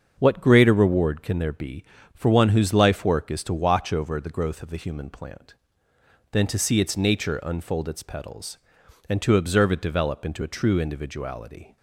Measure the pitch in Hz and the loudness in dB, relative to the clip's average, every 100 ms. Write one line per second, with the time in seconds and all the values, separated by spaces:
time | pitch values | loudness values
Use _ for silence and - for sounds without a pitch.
0 | _ _ 135 - 131 120 117 104 101 90 | _ _ 0 2 6 8 8 6 4 4
1 | 82 76 - 90 80 73 71 67 _ - | 0 -2 -4 -4 -4 -6 -12 -12 _ -20
2 | _ _ 120 117 110 110 98 104 104 95 | _ _ 2 4 4 4 2 4 4 4
3 | 101 80 - 76 - 82 87 87 - 82 | 0 -2 -2 -10 -6 -2 0 0 0 -6
4 | 76 76 80 78 80 78 82 82 92 73 | -4 -8 -8 -6 -6 -6 -12 -10 -10 -10
5 | 69 - 69 - _ _ _ _ _ _ | -12 -16 -18 -18 _ _ _ _ _ _
6 | _ _ _ 107 101 104 - 110 95 - | _ _ _ -2 -2 -2 0 0 0 0
7 | 104 107 - 76 82 85 - 82 80 78 | 0 0 -2 -6 -6 -8 -6 -6 -6 -10
8 | - 78 - - - - _ _ _ _ | -12 -14 -14 -16 -16 -18 _ _ _ _
9 | - 98 - 101 85 101 101 90 82 82 | -4 -2 2 2 4 2 2 0 -2 -2
10 | 76 71 80 78 69 - 117 92 78 71 | -2 -4 -8 -8 -10 -2 0 0 -2 -6
11 | 73 73 65 60 57 - - _ | -10 -10 -10 -12 -16 -20 -20 _